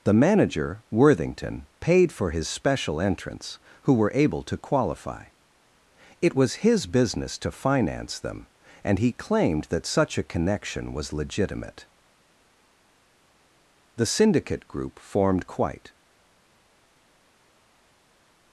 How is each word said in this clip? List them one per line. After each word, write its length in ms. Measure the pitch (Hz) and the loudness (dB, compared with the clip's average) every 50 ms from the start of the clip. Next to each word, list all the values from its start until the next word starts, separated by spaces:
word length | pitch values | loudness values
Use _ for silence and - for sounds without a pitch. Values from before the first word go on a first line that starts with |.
| _ | _
The 100 | 107 101 | 4 6
manager, 680 | 110 135 180 220 196 127 87 - 80 71 71 95 107 _ _ | 6 6 6 6 4 4 2 0 -4 -4 -4 -6 -10 _ _
Worthington, 760 | 107 107 135 151 131 82 73 65 65 - - 58 57 64 71 _ _ _ | 2 6 6 6 6 4 0 -6 -6 -8 -8 -8 -8 -10 -12 _ _ _
paid 320 | - 160 175 185 180 165 | 0 2 4 4 4 4
for 200 | - - 104 85 | 2 -4 -4 -2
his 160 | 78 85 78 | -2 -4 -4
special 520 | - - - - 139 139 123 - - 78 78 | -6 -8 -2 0 0 0 0 -2 -4 -2 -2
entrants, 600 | 92 101 85 - - - - - - - - - _ - - - _ | 0 0 -2 -2 -6 -12 -12 -12 -14 -16 -16 -16 _ -20 -20 -6 _
who 100 | - 135 | 2 4
were 180 | 110 107 101 - | 4 4 2 2
able 260 | 131 151 143 78 71 69 | 2 0 2 0 -4 -6
to 140 | - 101 | -6 -8
qualify. 680 | - - - 151 135 117 85 67 - - 69 58 53 - - _ _ _ _ _ _ _ _ _ _ _ _ _ _ - - - _ | -10 -4 -2 -2 0 0 -2 -4 -6 -10 -12 -12 -12 -16 -20 _ _ _ _ _ _ _ _ _ _ _ _ _ _ -20 -20 -6 _
It 120 | - 170 - | -2 0 4
was 320 | 135 131 120 - - - | 2 2 2 0 0 2
his 220 | 220 240 196 104 | 2 2 2 0
business 500 | 87 87 127 127 98 - - 67 67 - - | 0 2 2 2 2 0 -6 -6 -8 -10 -6
to 120 | - 87 | -8 -8
finance 680 | - - - 135 139 135 110 73 64 58 57 - - | -8 -2 -2 0 2 2 0 0 -2 -6 -10 -10 -10
them, 300 | - - - 52 - - _ _ _ _ - - - - | -8 -8 -10 -10 -10 -16 _ _ _ _ -20 -20 -8 -2
and 140 | - 101 | -2 0
he 140 | 95 117 123 | 2 0 -2
claimed 540 | - - - - 214 220 185 110 78 76 73 | -2 -4 -4 -2 0 2 2 2 0 -2 -2
that 200 | - 87 82 - | -4 -6 -6 -4
such 320 | - - 165 151 - - | -2 0 0 0 0 -2
a 60 | - 82 | -6 -6
connection 680 | - - 85 82 92 104 - - - - 64 62 62 62 | -4 -4 -2 0 0 -2 -2 -6 -10 -8 -8 -8 -8 -8
was 200 | 73 73 - 76 | -8 -8 -6 -6
legitimate. 720 | 73 76 71 - - 98 64 62 58 55 - - - - _ _ _ _ _ _ _ _ _ _ _ _ _ _ _ _ _ _ _ _ _ _ _ _ _ _ _ _ _ _ _ _ _ _ _ _ _ _ _ _ _ _ | -6 -6 -6 -2 -4 -2 -2 -4 -10 -10 -12 -16 -20 -20 _ _ _ _ _ _ _ _ _ _ _ _ _ _ _ _ _ _ _ _ _ _ _ _ _ _ _ _ _ _ _ _ _ _ _ _ _ _ _ _ _ _
The 100 | - 117 | -2 -2
Syndicate 600 | - - - 214 220 180 131 - - 78 65 - | -2 2 4 4 4 4 2 0 -2 -8 -8 -8
group 300 | _ - 71 65 67 _ | _ -8 -8 -8 -8 _
formed 500 | - - - - 104 98 98 95 90 - | -14 -20 -4 0 2 4 4 2 2 -2
quite 460 | - - - 117 76 - - _ - _ _ _ _ _ _ _ _ _ _ _ _ _ _ _ _ _ _ _ _ _ _ _ _ _ _ _ _ _ _ _ _ _ _ _ _ _ _ _ _ _ _ _ _ _ _ _ _ _ _ _ _ | -4 -4 -2 -2 -2 -4 -10 _ -20 _ _ _ _ _ _ _ _ _ _ _ _ _ _ _ _ _ _ _ _ _ _ _ _ _ _ _ _ _ _ _ _ _ _ _ _ _ _ _ _ _ _ _ _ _ _ _ _ _ _ _ _